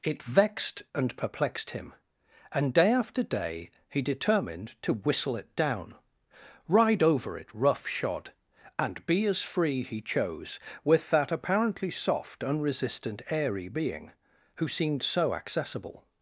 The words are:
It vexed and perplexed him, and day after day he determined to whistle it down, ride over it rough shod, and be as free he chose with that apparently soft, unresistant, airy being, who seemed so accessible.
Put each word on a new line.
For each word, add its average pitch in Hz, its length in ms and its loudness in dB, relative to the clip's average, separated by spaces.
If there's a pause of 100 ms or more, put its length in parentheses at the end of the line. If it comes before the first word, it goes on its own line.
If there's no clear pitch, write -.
It 151 200 -2
vexed 196 600 2 (120)
and 131 220 -2
perplexed - 560 -4
him, - 220 -10 (580)
and 139 200 2
day 170 200 6
after 247 320 0
day 85 460 -4 (200)
he 143 120 0
determined 131 800 -2
to 170 120 0
whistle 120 420 0
it - 200 -10
down, 127 400 -2 (720)
ride 220 340 4
over 123 360 2
it 80 160 -14
rough 123 340 2
shod, - 440 -4 (460)
and 113 280 -4
be 196 200 2
as 196 160 0
free 143 400 0
he 110 180 -6
chose 87 600 -4 (240)
with 156 260 4
that 147 220 4
apparently 190 580 0
soft, - 540 -4
unresistant, 135 840 -2
airy 113 380 -2
being, 95 440 -6 (440)
who 160 120 -2
seemed 151 340 0
so 151 320 2
accessible. - 720 -6 (180)